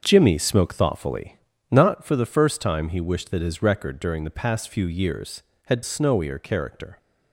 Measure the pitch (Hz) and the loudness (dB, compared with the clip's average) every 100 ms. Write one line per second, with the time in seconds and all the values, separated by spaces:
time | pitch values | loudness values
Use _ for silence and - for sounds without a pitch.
0 | - 196 131 76 - 107 87 - 85 - | 4 6 6 4 2 2 2 0 -2 -2
1 | 76 57 50 _ _ _ _ 123 190 - | -8 -8 -12 _ _ _ _ 4 4 2
2 | - 143 117 151 151 - 101 78 80 87 | -2 -2 0 2 2 0 -2 -2 -2 -4
3 | 85 87 - 90 82 80 107 98 76 67 | -2 -4 -2 -4 -4 0 0 0 -4 -6
4 | 90 80 78 - 120 113 - - 90 85 | -4 -4 -6 -4 -4 -4 -4 -4 -2 -2
5 | 92 50 - - _ _ _ 120 - - | -2 -2 -10 -14 _ _ _ -2 -2 -2
6 | 151 113 76 67 - 98 65 - - - | 2 2 0 -6 -4 -4 -4 -10 -18 -18
7 | _ _ _ | _ _ _